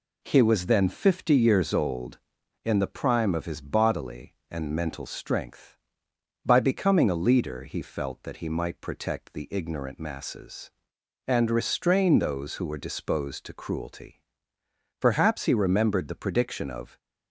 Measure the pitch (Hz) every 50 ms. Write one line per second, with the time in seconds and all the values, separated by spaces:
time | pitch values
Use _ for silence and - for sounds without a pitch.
0 | _ _ _ _ _ - - 139 120 110 113 92 90 90 117 101 98 92 - -
1 | - 196 180 - - - 151 131 117 117 104 95 82 - - 87 76 69 64 64
2 | 64 - - _ _ _ _ _ _ _ _ _ _ 113 110 101 98 - _ -
3 | - 135 120 117 110 104 85 80 76 87 78 73 69 71 - 107 107 113 101 85
4 | 67 60 58 60 64 - _ _ _ _ - 82 80 73 76 85 85 82 - -
5 | 65 - - - - - 127 92 67 60 - - - - _ _ _ _ _ _
6 | _ _ _ _ _ _ _ _ _ 120 123 127 113 135 - - - 196 196 180
7 | 135 101 87 82 87 113 131 127 - 73 62 64 67 67 - 87 78 - - -
8 | 71 67 65 _ - - 65 - 85 80 80 82 85 87 82 _ - - 71 _
9 | - 87 76 71 _ - _ 78 73 - 98 98 80 87 80 71 67 67 65 -
10 | 80 78 69 69 - - - 52 57 58 - - - - _ _ _ _ _ _
11 | _ _ _ _ _ - 127 120 120 110 117 117 - - - - - 170 185 196
12 | 196 180 156 110 85 78 71 67 71 71 - - 90 76 76 76 - 80 - -
13 | _ - 82 78 71 71 67 - _ - - - - - 92 67 60 62 - -
14 | 60 53 _ _ _ _ _ _ _ _ _ _ _ _ _ _ _ _ _ _
15 | - 120 104 147 170 214 220 - - - 131 107 98 90 92 104 113 110 95 95
16 | 80 71 82 _ - 101 87 117 123 - - - 80 67 62 60 60 - - _
17 | _ _ _ _ _ _